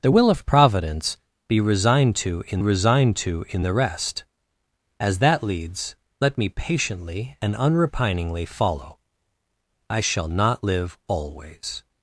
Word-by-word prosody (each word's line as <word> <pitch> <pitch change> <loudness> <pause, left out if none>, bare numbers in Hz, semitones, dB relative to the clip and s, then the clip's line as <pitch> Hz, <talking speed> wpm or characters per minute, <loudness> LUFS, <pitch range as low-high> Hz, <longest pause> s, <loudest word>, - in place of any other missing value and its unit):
The - - +4
will 230 0 +7
of 195 - -1
Providence 95 - +4 0.3
be 110 -1 +3
resigned 110 +4 +4
to 90 -1 -3
in 95 -1 -3
resigned 105 +5 +3
to 85 -1 -4
in 90 -2 -3
the 90 0 -1
rest: - - -1 0.7
as 100 -3 -1
that 155 +2 +5
leads, 90 -2 -6 0.2
let 140 0 +1
me 105 -5 0
patiently 110 - -4
and 105 -1 -2
unrepiningly 120 - 0
follow! - - -4 0.9
I 110 0 -1
shall 100 -5 0
not 105 +8 +1
live 90 -5 -3
always! 75 +2 -7
100 Hz, 135 wpm, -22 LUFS, 90-125 Hz, 0.9 s, will